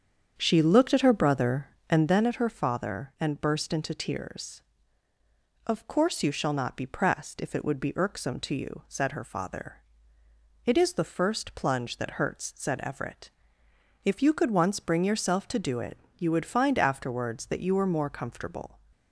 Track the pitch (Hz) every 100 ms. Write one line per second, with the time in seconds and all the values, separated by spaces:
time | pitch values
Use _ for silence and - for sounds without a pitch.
0 | _ _ _ _ - 170 156 208 262 269
1 | 262 208 147 135 123 135 - _ _ 160
2 | 156 190 233 233 233 - 135 120 107 98
3 | 135 _ 156 147 151 151 - 160 - 156
4 | - 139 - - - - _ _ _ _
5 | _ _ _ _ _ _ - 220 - -
6 | 330 - 156 - 156 147 123 - 131 -
7 | 185 - - - - - - 139 143 -
8 | 196 - 139 139 - 135 - - _ -
9 | 135 131 - 98 92 - - - _ _
10 | _ _ _ _ _ _ - 247 349 -
11 | 165 - 185 220 - - - 127 120 -
12 | 113 - 151 - - - - 131 - -
13 | - - - _ _ _ _ _ _ _
14 | 190 196 277 311 294 196 175 208 - 165
15 | 190 214 - 185 - 240 151 120 107 -
16 | _ _ 165 165 - 240 277 262 135 135
17 | 135 123 120 120 - 143 180 190 196 160
18 | 143 - 120 - 87 - - - _ _
19 | _